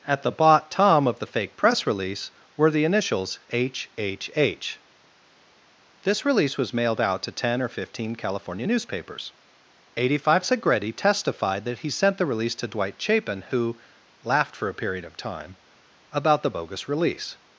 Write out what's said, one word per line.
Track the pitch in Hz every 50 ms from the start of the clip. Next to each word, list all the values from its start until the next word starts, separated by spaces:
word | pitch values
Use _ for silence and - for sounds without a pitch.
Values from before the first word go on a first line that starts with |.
| -
At | - 143 135 -
the | 127
bot | 110 - 156 160 156 147 - -
tom | - - 196 202 170 151 139
of | 123 113 -
the | -
fake | - - 117 101 87 _
press | - - 226 247 - -
release | 139 110 98 92 95 101 - - - _ - - _ _
were | - 151 160
the | 151 151 151
initials | 160 190 214 196 - 117 95 95 95 - - _ -
H | - 120 127 127 - - - - _
H | - 107 98 98 95 - - -
H. | 151 147 110 82 - - - - - _ _ _ _ _ _ _ _ _ _ _ _ _ _ _ _ _ _ _ _ _ _ _ _
This | - 185 208 - -
release | 285 277 220 156 135 -
was | - 127 104
mailed | - 117 120 117 113 -
out | 117 98 95 90 -
to | -
ten | 98 - - 120 120 127
or | 127
fifteen | 117 - - 95 - - - 113 110 113
California | 110 - 101 98 98 - - 90 95 120
newspapers. | 185 240 233 - - - 87 78 - - - - - _ _ _ _ _ _ _ _ _ _ _ _ _
Eighty | 117 123 127 143 143 -
five | 151 160 185 180
Segretti | - 254 226 - 175 127 107 101 107 113
testified | - - 202 202 - - 143 120 - - 98 95 101 104
that | 120 123 -
he | - 151
sent | - - 196 196 190 190
the | 185
release | 147 120 110 113 117 -
to | - -
Dwight | 110 110 110 98 101 - -
Chapin, | - - 220 220 - - 101 98 98 -
who | - 123 117 117 117 - - - - _ _ _ _ _ -
"laughed | 113 127 147 - - -
for | - 113 101
a | 90
period | - 117 101 95 92 85
of | 82 -
time" | - - 113 92 78 78 85 95 _ _ _ _ _ _ _ _ _ _ _
about | - 147 139 160 151 147 -
the | 139
bogus | 98 85 85 82 98 92 - -
release. | 143 156 170 135 - - - - - _ _ _ _